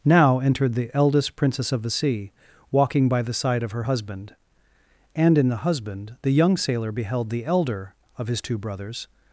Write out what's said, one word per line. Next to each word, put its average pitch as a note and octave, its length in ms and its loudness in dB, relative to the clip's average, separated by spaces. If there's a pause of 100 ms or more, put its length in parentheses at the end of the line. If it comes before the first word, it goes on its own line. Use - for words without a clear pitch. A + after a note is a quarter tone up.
Now C#3+ 360 6
entered C3+ 340 2
the A#2+ 220 -4
eldest C#3+ 400 2
Princess C3 360 -2
of A#2 120 -4
the A2+ 80 -4
Sea, A2 400 -4 (400)
walking C3+ 360 4
by B2 140 2
the A#2 120 -4
side B2 280 -2
of A2+ 100 -6
her A#2 120 -6
husband. G#2 520 -6 (840)
And D#3+ 220 6
in C3 120 4
the A#2 180 -2
husband G#2+ 540 -6
the C#3 100 -2
young E3 260 4
sailor A2+ 340 -2
beheld A2+ 400 -4
the A#2 140 -4
elder C3 500 -2 (220)
of A2+ 120 -6
his A#2+ 120 -4
two A#2 160 -4
brothers. G2+ 500 -10 (260)